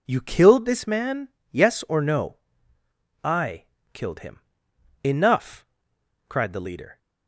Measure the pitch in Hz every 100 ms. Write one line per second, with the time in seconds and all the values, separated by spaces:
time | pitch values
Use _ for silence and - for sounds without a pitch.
0 | - 127 - - 185 254 233 247 - 214
1 | 247 277 277 _ _ 120 214 - - 156
2 | 147 151 90 - _ _ _ _ _ _
3 | _ _ 147 175 135 80 _ _ _ -
4 | 104 78 80 - _ _ _ _ _ _
5 | 139 139 208 233 - - _ _ _ _
6 | _ _ _ 135 107 92 90 87 - -
7 | _ _